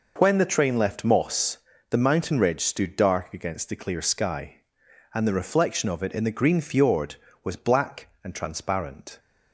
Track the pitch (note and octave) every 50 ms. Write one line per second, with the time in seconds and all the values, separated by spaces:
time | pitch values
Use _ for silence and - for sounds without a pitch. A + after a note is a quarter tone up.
0 | _ _ _ - F3+ G3 G3 F#3+ F#3 F#3 - - D3 C3+ B2 A#2 G#2+ G2 - -
1 | - A2+ A2+ F#2 - - - - - - - _ _ _ _ _ _ _ - A#2+
2 | B2 C3+ D3 E3+ E3 - E3 B2+ G2+ F2 E2 - - - - - G2 E2+ - -
3 | G#2 G2 F#2 F2+ F2+ - - F2+ - F2 D#2+ E2 - - G#2+ - - G2+ F2+ E2
4 | - - - - G#2+ F#2 D#2+ C#2+ C#2+ D2+ - _ _ _ _ _ _ _ - _
5 | _ _ - A2+ A2 A2 G2 F#2 F2+ - - D#3+ E3+ - - - - A2 F2 D#2+
6 | F#2+ F#2+ - G#2+ A2 A2+ G#2+ - B2 D3+ F3 E3+ C#3+ - - C3 C#3 B2+ G2 D#2
7 | D2 C#2+ - _ _ - _ _ _ F#2+ F2+ - _ A#2 B2 C3+ C#3 - - -
8 | - _ _ _ _ F#2 E2 - E2 D#2+ D#2+ - - - F#2+ F#2+ E2+ C#2 C2+ D2
9 | - - - _ _ _ _ _ _ _